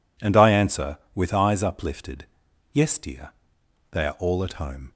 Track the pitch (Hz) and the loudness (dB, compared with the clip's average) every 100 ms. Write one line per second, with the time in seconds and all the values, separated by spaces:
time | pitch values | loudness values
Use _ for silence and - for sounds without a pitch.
0 | _ _ 104 104 110 104 98 - 71 73 | _ _ 2 6 8 6 2 -2 -8 -10
1 | _ - 87 101 101 101 95 - 82 - | _ -4 -2 2 2 0 -2 -4 -8 -8
2 | - 65 - _ _ _ _ 139 156 - | -14 -16 -18 _ _ _ _ -2 -2 -4
3 | - 67 - _ _ _ _ _ _ 87 | -10 -16 -18 _ _ _ _ _ _ -4
4 | 73 - 90 90 92 - 73 67 65 | -4 -4 -4 -2 -4 -8 -10 -10 -16